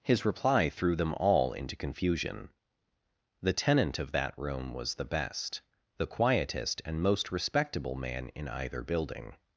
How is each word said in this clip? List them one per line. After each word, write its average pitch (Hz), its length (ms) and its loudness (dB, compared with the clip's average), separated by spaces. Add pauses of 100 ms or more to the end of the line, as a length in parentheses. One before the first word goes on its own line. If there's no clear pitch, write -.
"'His 120 220 4
reply 110 440 4
threw 87 280 2
them 80 200 2
all 78 360 4
into 67 240 -6
confusion. 69 760 -2 (920)
The 92 120 4
tenant 127 460 2
of 69 120 -6
that 69 260 -2
room 65 340 -4
was 60 220 -6
the 69 100 -6
best, - 580 -4 (360)
the 80 80 0
quietest 85 800 0
and 78 160 -2
most 98 300 2
respectable 87 640 -2
man 64 400 -4
in 73 120 -6
either 64 360 -6
building. 64 540 -4 (200)